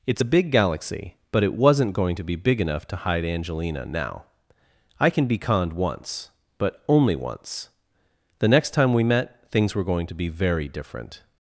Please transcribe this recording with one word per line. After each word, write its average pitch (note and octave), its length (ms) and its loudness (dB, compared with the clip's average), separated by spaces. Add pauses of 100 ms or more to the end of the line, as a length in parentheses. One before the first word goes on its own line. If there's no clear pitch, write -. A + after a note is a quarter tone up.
It's B2+ 180 -2
a B2 40 2
big E3 260 2
galaxy, F#2 640 0 (140)
but A2 120 2
it G2+ 120 2
wasn't C3+ 380 4
going F2+ 240 0
to G2 60 -8
be F2 140 -4
big A#2 240 0
enough D2+ 280 -2
to F#2 80 -8
hide E2+ 280 -2
Angelina E2 600 -4
now. C2 400 -6 (760)
I D#3 100 4
can C#3+ 160 0
be A#2 120 0
conned F#2 340 0
once - 580 -6 (280)
but - 300 -4
only C#3+ 260 4
once. - 560 -10 (680)
The G#2+ 80 4
next C#3+ 220 4
time B2+ 220 2
we A#2 100 4
met A#2+ 480 -2
things G#2+ 240 2
were G2 100 -2
going F2 220 0
to F2 80 -12
be E2+ 140 -4
very E2 400 -2
different. C2+ 540 -12 (200)